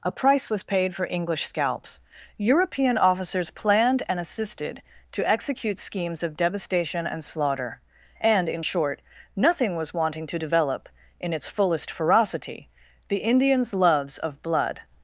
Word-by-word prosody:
A - - -1
price 275 0 +3
was 215 -3 -1
paid 185 -2 0
for 185 - -2
English 170 -3 -2
scalps; - - -2 0.4
European 265 - +2
officers 185 -2 +2
planned 230 +5 +3
and 185 - -1
assisted 205 +5 -3 0.3
to - - -2
execute 225 -8 0
schemes 170 -4 0
of 160 -3 -4
devastation 175 -1 0
and 160 -2 -5
slaughter; 140 -5 -2 0.4
and, 205 -6 +3
in 165 - -4
short, 155 -3 -1 0.3
nothing 250 - +2
was 160 +1 -5
wanting 160 -1 -2
to 170 - -4
develop, 160 -3 -1 0.3
in 175 -1 -4
its 155 - -1
fullest 185 -6 0
ferocity, 180 - +1 0.4
the 200 - -1
Indian's 255 +1 +3
loves 155 -7 +3
of 150 -3 -7
blood. 165 -1 -1
180 Hz, 145 wpm, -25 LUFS, 160-220 Hz, 0.4 s, price